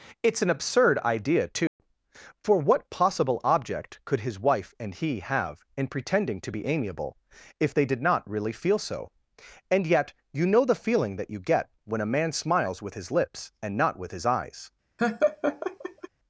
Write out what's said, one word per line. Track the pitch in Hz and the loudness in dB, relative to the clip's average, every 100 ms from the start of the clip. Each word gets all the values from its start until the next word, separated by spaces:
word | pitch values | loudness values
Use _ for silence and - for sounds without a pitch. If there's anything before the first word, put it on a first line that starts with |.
| - - | -20 0
It's | 226 220 | 0 2
an | 180 | 0
absurd | 143 - 247 240 131 | 0 2 4 4 4
idea, | 120 113 110 160 87 | 0 0 2 0 0
too; | - 165 _ _ _ _ - - _ | -2 -4 _ _ _ _ -20 -20 _
for | - 196 | 2 4
what | 147 254 - | 4 2 0
possible | - 185 - 135 120 | 2 2 2 0 2
object | 123 156 110 85 - - | 2 2 0 -8 -8 -18
could | - 131 | -4 -2
his | 117 95 | -2 0
wife | 123 120 - _ | 0 0 -2 _
and | 110 | -10
he | - 160 113 | -4 -4 -4
have | 87 135 85 76 _ - | -2 -2 -2 -8 _ -6
in | 135 | -4
pretending | 139 - 202 170 95 | -6 0 0 0 -4
to | - | -6
be | 107 123 | -6 -2
amiable, | 156 104 78 73 - _ - - _ | -2 -2 -6 -8 -10 _ -20 -20 _
if | 151 | 0
they | - | 2
did | 131 127 | 2 0
not | 156 160 - | 0 0 -2
really | 104 107 | -4 -4
feel | 110 175 208 | -2 0 0
so? | - 71 53 _ _ _ - - _ | -2 -8 -8 _ _ _ -20 -20 _
And | 190 160 | 0 4
yet | 165 143 _ _ | 2 2 _ _
you | 135 180 | -2 4
know | 214 | 4
the | 254 226 | 4 0
feeling | - 226 113 95 | 2 0 0 -4
that | - | -8
you | 104 | -6
get | 92 151 - _ | 0 0 0 _
when | - 110 | -6 -2
a | 107 | 0
man | 135 165 | 0 0
smiles | - 156 175 104 90 | -4 0 0 0 -4
with | 98 | -8
his | 107 90 | -10 -2
lips | 160 - - - _ | 0 0 -6 -18 _
and | 107 101 | -6 0
not | 151 - | 0 -2
with | 90 | -10
his | 92 117 | -4 0
eyes. | 123 78 - - _ _ _ 233 220 302 - 294 294 381 - 370 - - _ | 0 -4 -14 -20 _ _ _ -2 2 0 2 -4 -2 -8 -8 -16 -14 -20 _